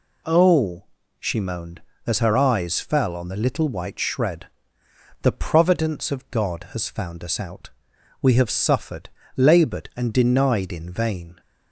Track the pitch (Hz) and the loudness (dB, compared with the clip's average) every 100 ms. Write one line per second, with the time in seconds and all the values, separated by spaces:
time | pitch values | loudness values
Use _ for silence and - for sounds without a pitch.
0 | _ _ - 165 185 165 101 87 _ _ | _ _ 0 4 6 4 2 -6 _ _
1 | _ _ - 117 95 87 85 85 - _ | _ _ -4 -2 -2 -6 -8 -16 -20 _
2 | - 113 113 113 139 110 87 - - 151 | -4 0 2 4 2 0 -2 -6 -2 -2
3 | 104 87 87 98 120 - 156 101 92 - | 0 -4 -6 -2 -2 0 -2 -2 -6 -6
4 | - - 107 85 - _ _ _ _ _ | -8 -4 -4 -4 -14 _ _ _ _ _
5 | _ - 123 - - 156 170 180 160 160 | _ -2 -2 0 2 4 4 2 0 -4
6 | - 135 _ 117 98 85 - 110 - - | -6 -6 _ -2 -2 -4 -8 -10 -8 -6
7 | 90 85 87 - 90 90 - - _ _ | -8 -8 -8 -8 -8 -12 -18 -20 _ _
8 | _ _ 131 120 123 - - 139 - 82 | _ _ 4 4 2 0 0 0 -2 -14
9 | - _ _ - 135 175 147 90 - - | -14 _ _ 2 6 6 4 -2 -8 -4
10 | 123 117 120 127 139 110 92 87 85 92 | 0 2 2 2 2 0 -2 -8 -8 -4
11 | 117 95 85 85 _ _ _ | -4 -4 -10 -20 _ _ _